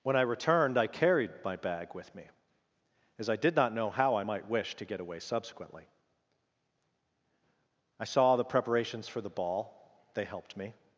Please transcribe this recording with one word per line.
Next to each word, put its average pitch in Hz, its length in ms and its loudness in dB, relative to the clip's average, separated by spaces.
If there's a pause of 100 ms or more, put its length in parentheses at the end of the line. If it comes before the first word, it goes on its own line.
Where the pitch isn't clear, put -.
When 135 120 2
I 131 60 6
returned 131 560 2
I 113 100 4
carried 160 440 2 (120)
my 95 120 -2
bag 87 380 -6
with 90 220 -14
me, 85 140 -16 (880)
as 113 100 -4
I 110 60 2
did 151 200 0
not 127 180 4
know 110 160 -2
how 127 260 2
I 101 80 0
might 101 260 -4
wish 110 280 -2
to 107 100 -10
get 92 160 -6
away 85 180 -8
subsequently. - 680 -8 (2000)
I 113 60 -8
saw 127 320 6
the 120 80 0
preparations 117 640 0
for 117 120 -6
the 101 80 -10
ball. - 840 -8
They 104 120 -4
helped 98 300 -12
me. 101 180 -10 (240)